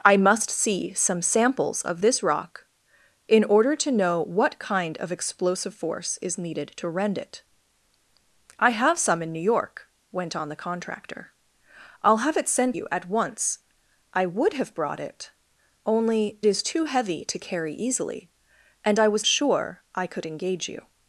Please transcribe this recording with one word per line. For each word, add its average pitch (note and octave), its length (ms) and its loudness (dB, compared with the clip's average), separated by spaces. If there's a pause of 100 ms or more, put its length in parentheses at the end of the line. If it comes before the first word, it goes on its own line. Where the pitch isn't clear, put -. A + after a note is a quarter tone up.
I G3+ 140 8
must G3 320 4
see - 440 -2
some F3+ 280 0
samples A3+ 640 0
of E3+ 200 -2
this A#3 220 2
rock E3 420 -2 (640)
in A3 160 8
order A3 320 4
to D4+ 160 -2
know F3+ 320 2
what A3 360 0
kind F3 400 -4
of E3 120 -6
explosive F3+ 640 -4
force - 460 -6
is F3+ 180 -6
needed D#3+ 380 -6
to F3 120 -6
rend F#3+ 300 -2
it." - 240 -14 (1160)
"I A#3+ 120 4
have B3+ 260 0
some E3+ 240 0
in D#3+ 120 -6
New E3 180 0
York," - 380 -4 (240)
went F3+ 240 -6
on D3+ 100 -6
the D3+ 160 -12
contractor. - 680 -10 (680)
"I'll A3 220 4
have D#4 140 0
it D4+ 120 0
sent B3+ 280 0
you - 200 -6
at F3+ 180 -4
once. F#3 500 -2 (540)
I F#3 120 2
would A3 280 0
have C4 220 -6
brought D3+ 260 -4
it, - 300 -12 (540)
only A3 600 0
is G3+ 180 4
too D#4+ 240 -2
heavy A#3 380 -2
to - 140 -8
carry D#3+ 360 -4
easily, - 560 -4 (540)
and G#3+ 160 4
I G#3+ 80 6
was G#3 200 2
sure - 560 0 (100)
I F#3 140 -2
could F3 180 -8
engage E3 420 -4
you." - 200 -12 (220)